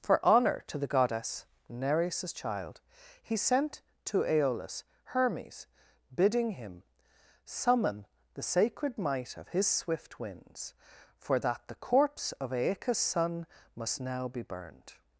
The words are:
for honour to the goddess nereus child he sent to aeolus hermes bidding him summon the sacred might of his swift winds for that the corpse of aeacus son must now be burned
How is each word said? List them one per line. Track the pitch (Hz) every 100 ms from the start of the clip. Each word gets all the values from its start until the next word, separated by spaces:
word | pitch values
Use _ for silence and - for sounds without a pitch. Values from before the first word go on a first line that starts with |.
for | - 190
honour | 170 226 233 -
to | - 143
the | 139
goddess | 135 123 113 - - - _ -
nereus | 120 135 156 175 - 180
child | - 123 101 82 - _ - - -
he | - 226
sent | - 254 294 - _ _
to | - 196
aeolus | 120 156 139 117 85 - - _ -
hermes | 254 254 147 - - - _ _ _ _
bidding | 131 196 240 233
him | 147 107 90 _ _ _ _ _ _
summon | - - 240 247 175 104 101 _ _
the | -
sacred | - 180 233 - 285 233
might | 160 135 120 -
of | -
his | 175 202
swift | - - 165 - -
winds | 110 87 - - - _ - - - _
for | - 131
that | 127 120 -
the | -
corpse | - 254 285 - -
of | - 123
aeacus | 127 139 196 - 233
son | - 175 170 170 170 - _
must | - 113 -
now | 127 127 127
be | 123
burned | 107 90 85 - - - _